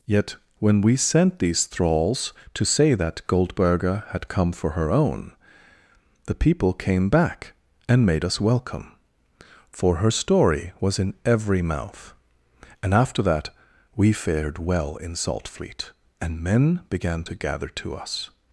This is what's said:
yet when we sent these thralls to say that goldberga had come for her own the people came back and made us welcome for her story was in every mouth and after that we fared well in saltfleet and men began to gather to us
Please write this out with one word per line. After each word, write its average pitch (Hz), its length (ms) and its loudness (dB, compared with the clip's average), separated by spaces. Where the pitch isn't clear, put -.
yet 104 300 0
when 104 220 4
we 110 140 4
sent 175 440 2
these 85 260 0
thralls 82 680 0
to - 120 -2
say 147 280 4
that 82 340 -2
goldberga 90 800 0
had - 180 -8
come 87 240 0
for 82 200 -4
her 78 200 -2
own 95 420 -2
the - 100 -4
people 123 380 2
came 95 360 0
back - 440 0
and 123 160 4
made 80 180 2
us 90 180 -4
welcome 113 520 -2
for 90 280 0
her 110 140 2
story 87 680 0
was 98 200 -2
in 95 160 -2
every 107 360 0
mouth 82 520 -6
and 92 120 0
after 123 280 2
that 82 280 0
we 104 160 4
fared 78 460 -2
well 82 400 -2
in 85 160 -10
saltfleet - 760 -8
and 82 240 -6
men 135 460 2
began 85 340 -4
to - 120 -10
gather 76 340 -6
to - 260 -12
us - 360 -12